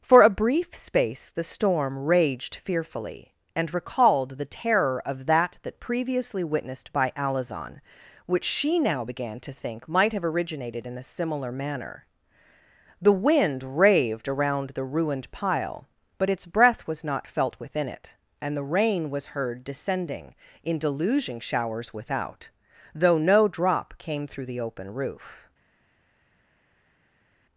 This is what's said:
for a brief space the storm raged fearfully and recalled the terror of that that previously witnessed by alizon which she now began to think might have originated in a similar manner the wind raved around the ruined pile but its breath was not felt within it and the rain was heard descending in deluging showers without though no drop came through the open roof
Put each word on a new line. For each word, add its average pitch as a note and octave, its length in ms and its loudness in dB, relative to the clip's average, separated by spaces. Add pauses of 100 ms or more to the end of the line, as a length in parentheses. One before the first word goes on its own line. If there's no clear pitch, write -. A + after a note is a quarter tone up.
for B3 220 10
a G#3+ 80 8
brief A#3+ 440 0
space - 540 0
the E3 140 -4
storm C#3+ 600 0
raged D3+ 500 2
fearfully B2 800 -6 (220)
and D#3 160 -2
recalled E3+ 600 2
the C#3 180 -8
terror E3+ 560 2
of C3 220 -6
that D#3+ 340 2
that - 180 -10
previously B3 640 -2
witnessed D3 480 -4
by C3 240 0
alizon B2 640 -4 (440)
which F3+ 180 0
she D#4+ 360 2
now D3+ 260 0
began A#2+ 380 -6
to - 100 -8
think A#2 380 -10
might F#3+ 240 2
have G3 100 -4
originated D3 640 -4
in B2 100 -8
a B2+ 60 -10
similar D3 480 -4
manner C#3 560 -8 (920)
the G3+ 100 6
wind F3+ 680 2
raved D3+ 520 4
around C#3 420 -2
the C3+ 140 -4
ruined C#3+ 480 -2
pile A#2 560 -4 (300)
but F#3+ 120 0
its F#3+ 140 -2
breath A3+ 420 2
was D#3+ 160 -6
not D3 240 -4
felt - 320 -2
within C3+ 300 -4
it - 280 -14 (220)
and D3 160 -4
the C#3+ 80 -4
rain F3 460 0
was C#3+ 200 -4
heard B2+ 360 -4
descending C#3 680 -4 (280)
in E3 140 -2
deluging D3+ 640 -2
showers A#2 540 -4
without A2 560 -6 (440)
though E3+ 220 4
no G3 320 6
drop E3 480 -2
came D3 300 -6
through C3 200 -10
the B2 140 -6
open G#2 320 -8
roof - 560 -8 (2000)